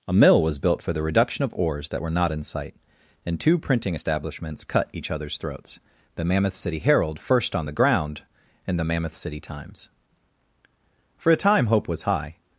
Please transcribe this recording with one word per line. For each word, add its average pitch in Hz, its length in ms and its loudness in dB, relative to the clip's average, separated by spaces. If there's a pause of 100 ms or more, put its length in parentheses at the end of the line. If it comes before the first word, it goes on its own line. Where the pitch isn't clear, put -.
A 95 60 0
mill 127 280 8
was 80 180 0
built 85 220 2
for - 140 -4
the 78 100 0
reduction 110 400 0
of 127 100 -4
ores 73 360 -2
that - 120 -4
were 80 80 -4
not 85 220 2
in 78 120 -4
sight, 73 320 -8 (500)
and 85 140 -2
two 170 200 2
printing 113 360 0
establishments 78 720 -4
cut - 280 0
each - 180 -8
other's 73 260 -6
throats, - 420 -8 (360)
the 85 100 -2
Mammoth 95 300 2
City 80 240 -4
Herald, 85 400 2
first - 360 0
on 80 120 -2
the 78 80 -6
ground, 87 500 0 (440)
and 90 120 0
the 85 60 0
Mammoth 82 300 -2
City 76 260 -6
Times. - 480 -12 (1300)
For - 140 2
a 160 60 6
time 190 300 4
hope 107 220 2
was 82 140 -2
high. 78 340 -2 (220)